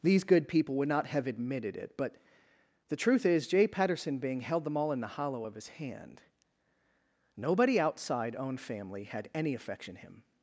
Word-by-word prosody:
These 185 +2 +6
good 180 -5 +6
people 155 -5 +2
would 140 +1 +1
not 150 0 +1
have 140 -3 -2
admitted 125 0 -4
it, - - -11
but - - -3 0.7
the - - -2
truth 235 - +3
is 170 -4 +4
J. 200 +4 +6
Patterson 180 -8 0
Bing 130 -1 -3
held 165 +7 -1
them 150 -1 -4
all 150 0 +1
in 135 -4 -2
the 110 - -5
hollow 130 0 -5
of 110 -1 -9
his 110 0 -13
hand. 145 -7 -12 1.2
Nobody 220 - +4
outside 120 -7 -1
own 130 0 -5
family 100 -5 -9
had 105 0 -9
any 155 -3 -1
affection 115 - -10
him. - - -20
145 Hz, 185 wpm, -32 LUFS, 125-165 Hz, 1.2 s, These